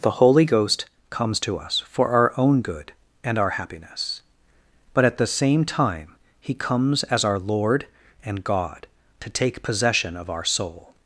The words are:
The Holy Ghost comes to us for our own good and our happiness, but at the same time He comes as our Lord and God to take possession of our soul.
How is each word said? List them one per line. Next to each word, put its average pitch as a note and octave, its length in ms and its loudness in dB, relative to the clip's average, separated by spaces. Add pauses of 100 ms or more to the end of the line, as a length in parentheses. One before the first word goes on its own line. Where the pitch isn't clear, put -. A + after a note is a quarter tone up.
The - 160 0
Holy C3+ 280 8
Ghost A2 400 0 (260)
comes A2+ 300 -2
to G2 160 -4
us - 300 -4
for B2 220 0
our A#2+ 260 4
own C3 280 4
good D#2 300 -10 (300)
and A#2 140 -2
our G2 140 0
happiness, - 720 -10 (760)
but B2+ 100 6
at A#2+ 140 2
the A#2 80 2
same C#3+ 360 2
time F#2 520 -2 (240)
He - 160 -6
comes C3 480 0
as A#2 200 -2
our G#2 140 0
Lord G#2+ 480 -2 (400)
and G2 180 -8
God F2+ 440 -4 (320)
to - 100 -14
take - 320 -4
possession A2 560 -2
of F2 100 -10
our E2 180 -6
soul. E2+ 500 -6 (100)